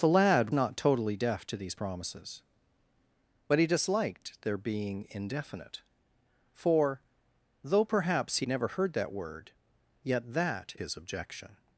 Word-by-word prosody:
The 165 - +7
lad 190 +3 +7
not 130 -5 +2
totally 115 -8 +2
deaf 115 -2 -2
to 115 - -5
these 95 -3 -6
promises; 90 -4 -7 1.1
but 145 +2 +5
he 165 - +7
disliked 190 +6 0
their 105 -2 -2
being 105 -1 -5
indefinite; 115 +8 -8 0.7
for, 150 -5 +3 0.6
though 200 +10 +4
perhaps 185 -6 +1
he 135 - -3
never 125 -2 0
heard 190 - -1
that - - -2
word, 80 -5 -9 0.5
yet 120 -2 -2
that, 170 0 -2
his - - -6
objection. - - -9
130 Hz, 130 wpm, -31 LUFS, 105-165 Hz, 1.1 s, The